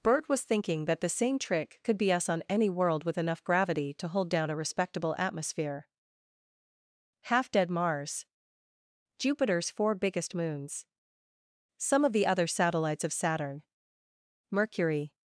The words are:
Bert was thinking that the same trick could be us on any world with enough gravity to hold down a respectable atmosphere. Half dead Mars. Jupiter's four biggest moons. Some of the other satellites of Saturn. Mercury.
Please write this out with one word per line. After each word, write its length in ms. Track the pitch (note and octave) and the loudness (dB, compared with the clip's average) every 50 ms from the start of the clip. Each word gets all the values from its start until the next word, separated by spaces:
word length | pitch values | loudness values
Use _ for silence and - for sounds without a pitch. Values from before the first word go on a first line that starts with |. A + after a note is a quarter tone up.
| - | 4
Bert 240 | A3+ B3 D4+ D#4 | 4 4 4 2
was 140 | - C#4 B3 | 0 -2 -2
thinking 440 | - - A3 G#3 G3+ - E3 D#3 D#3 | 0 0 0 0 0 0 -2 -2 0
that 160 | E3 E3 - | 0 0 0
the 80 | - E3+ | 0 -4
same 280 | - - A#3 B3+ C4+ | 0 0 0 0 0
trick 420 | C4+ - - F#3+ D#3+ D3 _ - _ _ | 0 0 0 0 -2 -2 _ -12 _ _
could 140 | - A3 | 0 0
be 140 | F#3+ G#3+ F#3+ | 2 4 2
us 160 | F3+ F3 - | 2 2 2
on 160 | - E3+ E3 - - | 0 -2 -2 -2 -2
any 200 | G3 G#3+ A3+ G3+ | 2 2 2 2
world 340 | F3+ F3+ F3+ F3 D#3+ D3+ D#3+ | 2 2 2 2 2 2 0
with 160 | E3+ D#3+ - | -2 -2 0
enough 240 | E3 E3 E3 - _ | 0 -2 -2 -2 _
gravity 500 | - F3 F3+ G3 F#3 E3 D#3 C#3+ C#3+ C#3+ | 2 2 2 2 2 0 -2 -2 -4 -6
to 120 | - - | -6 -8
hold 220 | E3 E3 G3+ F#3 E3 | -2 -2 -2 0 2
down 200 | F3+ E3 D#3 D3+ | 0 0 0 0
a 60 | D3+ | -2
respectable 580 | D3+ D#3+ - - - F3+ - - F3+ E3 D#3+ D3+ - | -4 -4 -4 -2 -2 -2 -2 -2 -2 -2 -2 0 0
atmosphere. 680 | F3+ F#3+ - E3+ D#3 - - - D#3 D3 C#3 C#3+ - _ _ _ _ _ _ _ _ _ _ _ _ _ _ _ _ _ _ _ _ _ _ _ _ _ _ _ _ | -2 -4 -4 -6 -8 -6 -4 -4 -4 -4 -4 -8 -10 _ _ _ _ _ _ _ _ _ _ _ _ _ _ _ _ _ _ _ _ _ _ _ _ _ _ _ _
Half 260 | - A#3+ B3+ C4 - | 0 0 0 0 2
dead 180 | - G3+ F3+ F3 | 2 2 2 2
Mars. 560 | F3+ E3+ F3 E3+ D#3 C#3+ C#3+ - - - - _ _ _ _ _ _ _ _ _ _ _ _ _ _ _ _ _ _ _ | 0 0 0 0 0 -2 -4 -6 -8 -10 -10 _ _ _ _ _ _ _ _ _ _ _ _ _ _ _ _ _ _ _
Jupiter's 500 | - C4 C#4+ - C4 A3 F3+ E3+ E3+ - | -2 -2 0 2 0 2 2 0 -2 -4
four 240 | - - G#3 G#3+ G#3+ | -4 -2 0 0 0
biggest 400 | F#3 - G3 - F3 E3 - - | 0 -2 -2 -2 -4 -6 -4 -4
moons. 540 | E3+ E3+ D#3+ D3+ C#3+ C#3 D3 - - - _ _ _ _ _ _ _ _ _ _ _ _ _ _ _ _ _ _ | -4 -2 -2 -4 -6 -8 -10 -10 -12 -14 _ _ _ _ _ _ _ _ _ _ _ _ _ _ _ _ _ _
Some 260 | _ - - C#4 C#4 D4 | _ -2 2 4 4 4
of 100 | C#4 G#3+ | 4 4
the 120 | G#3+ G3 | 2 2
other 220 | - F#3 F3+ E3+ | 2 2 2 0
satellites 560 | E3 - - F3+ E3+ E3 E3 D#3+ D#3 D3+ - - | 0 0 0 0 2 2 0 0 0 -2 -2 -4
of 100 | D#3+ - | -4 -4
Saturn. 480 | - - E3 D#3+ D#3 D3 C#3 C#3 D3 _ _ _ _ _ _ _ _ _ _ _ _ _ _ _ _ _ _ | -2 -2 -2 -2 -2 -4 -6 -8 -12 _ _ _ _ _ _ _ _ _ _ _ _ _ _ _ _ _ _
Mercury. 600 | G3 G3 G#3+ G#3+ - - F3 D#3+ D#3 D3 D3 D3 _ _ _ | 0 0 0 0 0 0 0 0 0 0 -2 -6 _ _ _